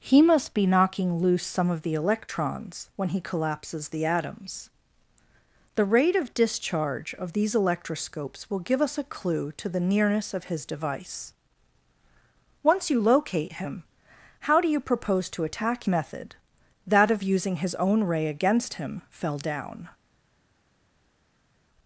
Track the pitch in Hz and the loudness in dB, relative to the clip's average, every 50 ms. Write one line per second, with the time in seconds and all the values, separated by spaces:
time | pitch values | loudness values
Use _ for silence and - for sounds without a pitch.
0 | - - 262 277 320 339 330 285 - - _ 214 196 185 185 185 185 185 - - | 2 6 8 8 10 8 6 4 2 0 _ 2 2 4 6 4 4 4 2 -2
1 | 185 180 175 165 180 180 180 175 - - - - 175 180 175 160 - 170 156 156 | -2 0 0 2 4 4 2 2 0 -4 -2 0 0 0 0 -2 -2 -2 -2 0
2 | 151 190 220 220 - - - - 151 135 139 135 - 175 - - - _ _ - | 0 0 0 0 -4 -10 -4 -2 -2 -2 -4 -6 -10 -12 -14 -14 -16 _ _ -6
3 | 196 180 151 190 180 - - 165 160 156 151 - - - - 156 147 - - 156 | -4 -2 -2 -4 -4 -4 -4 -2 -2 -2 -4 -6 -8 -10 -10 -8 -8 -6 -4 -2
4 | 160 156 170 175 151 139 - - 196 - - - - - _ _ _ _ _ _ | 0 0 0 0 -2 -4 -12 -12 -14 -14 -14 -14 -16 -18 _ _ _ _ _ _
5 | _ _ _ _ _ _ _ _ _ _ _ _ _ _ _ - 208 196 214 240 | _ _ _ _ _ _ _ _ _ _ _ _ _ _ _ 0 2 4 4 4
6 | 285 349 359 381 285 233 _ - 233 220 - - - - - 160 156 143 131 120 | 4 4 2 0 -2 -2 _ 2 2 2 2 -6 -6 -4 -2 -2 -2 -2 -4 -6
7 | 156 - - - 185 170 165 208 208 214 220 226 196 185 175 170 - - 160 - | -8 -10 -10 -8 -10 -4 -2 -2 0 0 0 2 2 2 0 -2 -4 -10 -8 -8
8 | - - - 156 143 135 - - - _ 208 190 175 - 254 254 302 269 - - | -8 -10 -8 -8 -8 -8 -10 -14 -10 _ -6 -6 -2 -2 0 0 0 -2 -2 -8
9 | 269 _ - - - 180 165 151 143 147 - - - 196 170 180 175 185 196 208 | -8 _ -12 -6 -2 -2 -2 0 -2 -6 -8 -8 -8 -4 -2 0 0 2 2 2
10 | 214 202 208 214 208 - - 185 - - 175 151 - - 160 143 160 147 139 - | 2 2 2 0 -2 -4 -8 -8 -6 -4 -6 -6 -4 -8 -8 -4 -4 -4 -4 -6
11 | 185 - - - - - _ _ _ _ _ _ _ _ _ _ _ _ _ _ | -10 -12 -14 -14 -14 -16 _ _ _ _ _ _ _ _ _ _ _ _ _ _
12 | _ _ _ _ _ _ _ _ _ _ _ _ - 294 349 392 - - 294 233 | _ _ _ _ _ _ _ _ _ _ _ _ 4 4 4 4 2 0 0 2
13 | 202 220 247 294 285 - 185 160 156 - - - 160 143 139 170 - _ _ _ | 4 4 4 4 2 0 -4 -4 -4 -4 -8 -8 -8 -8 -8 -10 -14 _ _ _
14 | _ _ - - - - _ _ - - 302 330 349 330 302 285 - - 254 233 | _ _ -20 -20 -20 -20 _ _ 0 2 2 4 4 2 0 0 0 0 -2 -2
15 | - - 190 185 180 - - - 160 156 - - 123 139 240 143 - 196 180 165 | 0 0 0 0 0 -4 -4 -4 -4 -4 -4 -4 -4 -4 -4 -2 -2 0 0 0
16 | 147 - - - - - - _ _ _ _ _ _ _ _ _ _ 180 208 202 | 0 -4 -10 -14 -14 -14 -18 _ _ _ _ _ _ _ _ _ _ 2 6 6
17 | 208 202 226 202 190 190 190 185 - 202 185 143 180 175 180 - 180 190 208 220 | 6 6 4 0 2 2 2 2 2 -2 -2 -2 -2 -4 -2 0 2 2 4 2
18 | 208 175 170 160 156 156 147 151 190 185 220 240 - - - - 151 135 143 165 | 2 2 0 0 0 -2 -2 0 2 4 4 4 0 -2 -8 -8 -8 -8 -8 -10
19 | - _ _ - - 156 147 143 143 160 151 139 - - - - 170 - - _ | -12 _ _ -6 -4 -4 -4 -4 -4 -4 -4 -4 -8 -10 -12 -14 -16 -18 -20 _
20 | _ _ _ _ _ _ _ _ _ _ _ _ _ _ _ _ _ _ _ _ | _ _ _ _ _ _ _ _ _ _ _ _ _ _ _ _ _ _ _ _
21 | _ _ _ _ _ _ _ _ _ _ _ _ _ _ _ _ _ | _ _ _ _ _ _ _ _ _ _ _ _ _ _ _ _ _